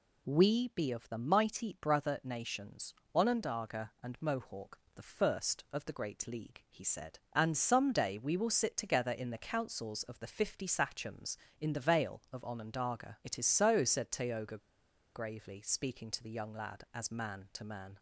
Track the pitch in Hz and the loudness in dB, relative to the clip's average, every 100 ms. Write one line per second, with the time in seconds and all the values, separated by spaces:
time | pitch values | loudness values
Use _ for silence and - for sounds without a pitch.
0 | _ _ - 147 202 226 247 - 143 117 | _ _ 0 8 8 8 0 0 0 -2
1 | - 113 123 196 220 - 220 - 151 147 | -4 -4 4 6 4 0 -8 -4 2 2
2 | 143 139 127 120 117 - 104 - - - | 2 -4 -4 -6 -6 -8 -8 -12 -14 -14
3 | _ 156 214 240 165 117 113 113 110 _ | _ 2 4 2 0 -2 -2 -4 -6 _
4 | 123 123 156 135 - 98 95 - _ - | -10 -4 -2 -2 -4 -12 -12 -16 _ -18
5 | - - 180 95 - - - 147 - 139 | -18 2 2 2 -4 -6 -6 -6 -6 -6
6 | 107 - - 120 - - _ - 95 - | -6 -6 -8 -8 -10 -18 _ -8 -6 -6
7 | 78 - _ - 165 156 - 254 277 202 | -8 -14 _ 2 2 2 4 4 6 2
8 | 104 101 131 175 226 - 214 - - 131 | 2 0 0 0 2 2 0 -2 2 2
9 | 123 120 123 117 - 226 233 - 113 107 | 2 -2 -4 -6 -4 -4 -4 -6 -6 -6
10 | - - 113 - 208 - 190 - 143 - | -8 -10 -12 -2 -4 -2 -4 0 0 -2
11 | - 95 - - - _ 156 143 131 165 | -8 -8 -10 -10 -14 _ -2 2 4 4
12 | 104 104 _ 127 117 117 110 131 123 117 | 4 -4 _ -10 -6 -6 -6 -2 -2 -2
13 | - - - - 120 - 208 220 123 - | -8 -12 -8 -2 2 6 6 6 4 2
14 | 117 - 123 113 110 107 _ _ _ _ | 0 -2 -2 -2 -6 -10 _ _ _ _
15 | _ - 110 110 - 98 - - 139 - | _ -8 -6 -8 -10 -10 -4 -2 -2 -4
16 | 113 - 117 113 110 110 104 101 - 120 | -8 -8 -6 -6 -6 -6 -8 -10 -12 -8
17 | 110 117 110 98 98 - 107 104 95 101 | -6 -4 -6 -6 -12 -12 -10 -10 -12 -14